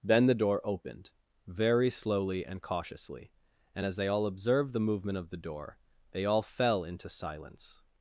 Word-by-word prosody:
Then 115 +3 +7
the 130 -1 +7
door 105 -3 +2
opened, 100 -4 -6 0.4
very 115 +6 +4
slowly 95 -5 -1
and 95 0 -10
cautiously, - - -7 0.4
and 100 - -3
as 95 -2 -2
they 100 -1 0
all 105 +1 +2
observed 125 +8 +1
the 115 - 0
movement 105 -2 -1
of 85 -3 -8
the 90 - -9
door, 75 -3 -10 0.3
they 95 +1 -3
all 105 +1 +4
fell 110 -2 +1
into 85 +1 -10
silence. 75 0 -10
100 Hz, 170 wpm, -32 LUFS, 95-110 Hz, 0.4 s, Then